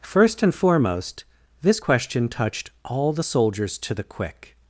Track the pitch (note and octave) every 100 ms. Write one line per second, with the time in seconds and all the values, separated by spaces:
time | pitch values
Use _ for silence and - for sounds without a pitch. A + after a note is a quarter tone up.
0 | - F#3 A3 - G3 - F#3 E3+ G#2+ F2
1 | - - - _ _ _ E3+ A3 - B2
2 | - B2+ A#2 - A2 - - _ - B2+
3 | D3 D#3 D#3+ C3 A2 G2+ G2+ - - G#2+
4 | - - F2 - - _